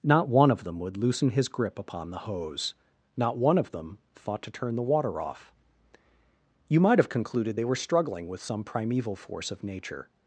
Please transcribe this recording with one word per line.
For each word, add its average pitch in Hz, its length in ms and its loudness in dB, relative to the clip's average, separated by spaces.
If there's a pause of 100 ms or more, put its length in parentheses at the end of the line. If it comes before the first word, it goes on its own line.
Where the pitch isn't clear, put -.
Not 151 240 6
one 135 220 8
of 110 140 2
them 85 160 -6
would 95 180 -6
loosen 123 320 2
his 123 180 0
grip 113 300 -4
upon 85 320 -8
the 90 100 -8
hose, 85 540 -8 (420)
not 120 220 -2
one 143 200 4
of - 140 0
them 82 280 -10 (160)
thought - 280 -6
to 107 80 -14
turn 117 240 -4
the 120 60 -2
water 120 400 0
off. - 320 -10 (1120)
You 151 120 4
might 196 200 6
have - 100 4
concluded 113 480 -2
they 113 80 -2
were 127 120 0
struggling 117 520 -2
with 92 140 -8
some 107 220 -6
primeval 113 540 -2
force - 340 -10
of 101 140 -10
nature. 92 440 -10 (180)